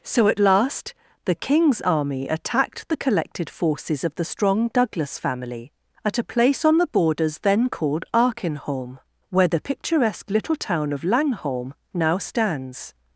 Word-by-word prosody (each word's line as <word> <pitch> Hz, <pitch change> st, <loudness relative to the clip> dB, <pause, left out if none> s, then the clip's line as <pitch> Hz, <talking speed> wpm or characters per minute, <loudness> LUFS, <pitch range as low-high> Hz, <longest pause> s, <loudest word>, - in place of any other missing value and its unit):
So 230 Hz, -4 st, +3 dB
at 205 Hz, -, +2 dB
last 205 Hz, +6 st, +3 dB, 0.3 s
the -, -, +1 dB
king's 295 Hz, -3 st, +3 dB
army 145 Hz, -6 st, 0 dB
attacked 235 Hz, +12 st, -1 dB
the 320 Hz, -, 0 dB
collected 200 Hz, -, -1 dB
forces 155 Hz, -3 st, -2 dB
of 165 Hz, -2 st, -2 dB
the 170 Hz, -, -2 dB
strong 205 Hz, +6 st, +1 dB
Douglas 225 Hz, -, 0 dB
family 125 Hz, 0 st, -5 dB, 0.3 s
at 210 Hz, +2 st, -1 dB
a 235 Hz, -, +1 dB
place 250 Hz, +6 st, +2 dB
on 315 Hz, +1 st, +6 dB
the 350 Hz, -, +4 dB
Borders 160 Hz, -, +1 dB
then 205 Hz, +5 st, +3 dB
called 155 Hz, -, -2 dB
Arkinholm, 150 Hz, -, -1 dB, 0.3 s
where 185 Hz, -1 st, +4 dB
the 165 Hz, -2 st, 0 dB
picturesque 270 Hz, -, -1 dB
little 215 Hz, +10 st, 0 dB
town 155 Hz, -, -2 dB
of 140 Hz, -, -6 dB
Langholm 175 Hz, -, -1 dB, 0.2 s
now 165 Hz, -1 st, +2 dB
stands. 145 Hz, -, -3 dB
185 Hz, 150 wpm, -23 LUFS, 150-235 Hz, 0.3 s, on